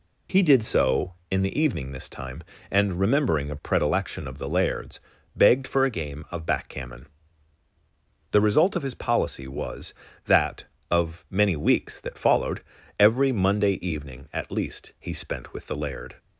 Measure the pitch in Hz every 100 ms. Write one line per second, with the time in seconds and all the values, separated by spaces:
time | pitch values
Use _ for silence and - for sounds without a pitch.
0 | _ _ - 190 170 131 - 80 65 67
1 | - - _ 95 95 131 156 87 65 65
2 | - - 65 67 - - - 101 104 87
3 | 101 143 127 78 73 71 - 90 76 92
4 | 92 - 67 65 69 85 76 58 64 -
5 | _ _ _ 92 101 131 135 139 131 92
6 | 73 71 73 85 80 69 - 67 62 58
7 | 62 _ _ _ _ _ _ _ _ _
8 | _ _ _ 104 107 117 185 170 139 107
9 | - 117 80 - 65 71 65 60 - -
10 | - - - 90 76 - - _ _ 87
11 | 82 82 _ 95 104 76 82 123 - -
12 | - - 127 113 65 101 _ - - -
13 | 104 120 139 117 95 104 101 98 90 78
14 | 71 64 67 80 - 107 80 - - _
15 | - 85 - 65 - - - 73 76 60
16 | 62 - _